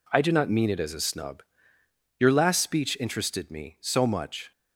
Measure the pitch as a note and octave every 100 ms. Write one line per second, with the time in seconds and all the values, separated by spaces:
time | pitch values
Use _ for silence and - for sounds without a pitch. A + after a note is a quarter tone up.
0 | _ C3 D#3 E3 C#3 G#2+ A2 F#2 D#2 D#2+
1 | - - C#2+ C#2+ _ _ _ _ _ _
2 | _ _ B2+ C#3 E3+ F3 - D#3+ C3+ -
3 | A#2 - - F#2+ E2 D#2 D2+ _ - C3
4 | B2+ G2 D2 - - _ _